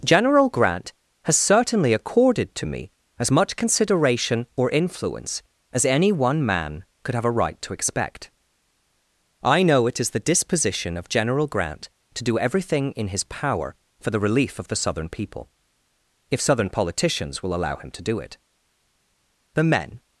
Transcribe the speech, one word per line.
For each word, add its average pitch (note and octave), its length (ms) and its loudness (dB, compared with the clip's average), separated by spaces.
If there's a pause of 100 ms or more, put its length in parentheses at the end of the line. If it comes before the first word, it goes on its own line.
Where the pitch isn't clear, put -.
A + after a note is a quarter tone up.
"General C4 460 4
Grant F2+ 440 0 (320)
has D#3+ 120 2
certainly G3+ 560 4
accorded A3 600 2
to - 100 -6
me C2 240 -6 (300)
as A#2 100 0
much D#3 260 2
consideration D3+ 1000 0
or B2+ 160 2
influence A2+ 720 -4 (280)
as B2+ 140 0
any D3 260 4
one D3 320 2
man E2+ 420 -2 (180)
could - 100 -4
have A#2 120 -2
a A#2+ 140 2
right E2+ 220 -2
to - 120 -10
expect. - 580 -6 (1120)
I D#3+ 200 4
know C#3 220 4
it B2 140 -2
is A#2+ 100 -2
the - 180 -4
disposition A2 720 -2
of E2+ 120 -10
General B2 380 0
Grant E2 420 -4 (260)
to - 80 -8
do A2+ 160 0
everything C#3 540 -2
in G#2+ 160 -6
his F#2+ 140 -4
power F#2 520 -6 (240)
for - 100 -4
the G#2+ 100 0
relief G#2 380 0
of F#2+ 100 -10
the - 80 -4
Southern E2 340 -4
people, - 400 -10 (800)
if C3 100 -2
Southern A2+ 280 2
politicians F2+ 720 -4
will F#2 100 -4
allow E2 220 -2
him C2+ 160 -14
to - 100 -16
do G#2+ 160 -4
it. C2+ 200 -12 (1160)
The D#3 100 0
men C#3+ 380 -2 (180)